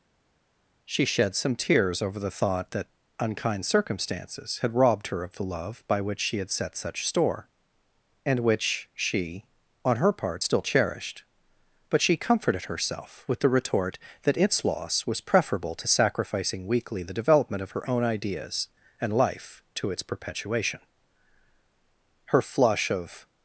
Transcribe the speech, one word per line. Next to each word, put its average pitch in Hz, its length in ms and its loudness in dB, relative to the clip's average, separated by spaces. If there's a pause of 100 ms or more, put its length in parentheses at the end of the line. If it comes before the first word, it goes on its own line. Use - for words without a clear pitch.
(840)
She - 200 0
shed 101 280 2
some 131 220 -2
tears 95 460 4
over 98 180 -2
the 98 100 0
thought 92 420 0
that 101 160 -2 (320)
unkind 107 460 -2
circumstances - 920 -2
had 113 160 0
robbed 117 340 4
her 90 160 -4
of 90 100 -12
the 101 100 -6
love 90 440 -6
by 101 140 2
which 101 180 -4
she - 180 -2
had 95 120 -4
set - 260 -4
such - 320 -6
store 143 400 0 (760)
and 135 140 2
which 113 560 0
she, 90 500 -4 (400)
on 123 120 4
her 180 160 4
part, 87 320 -4
still 104 180 2
cherished, - 640 -2 (640)
but 156 140 2
she - 140 2
comforted - 480 0
herself - 600 -8
with 123 140 -2
the 139 80 4
retort 107 500 0 (240)
that 135 140 2
its 185 280 2
loss 85 420 -2
was 113 160 -2
preferable 87 520 2
to - 140 -6
sacrificing 98 800 0
weakly 113 360 -2
the 90 120 -10
development 113 480 2
of 95 80 -8
her - 180 -6
own 120 160 0
ideas 101 640 -4 (320)
and 107 160 0
life - 460 -2 (120)
to 104 160 -4
its 87 120 -6
perpetuation. - 760 -6 (1500)
Her 135 160 6
flush 113 480 2
of 90 360 -6 (180)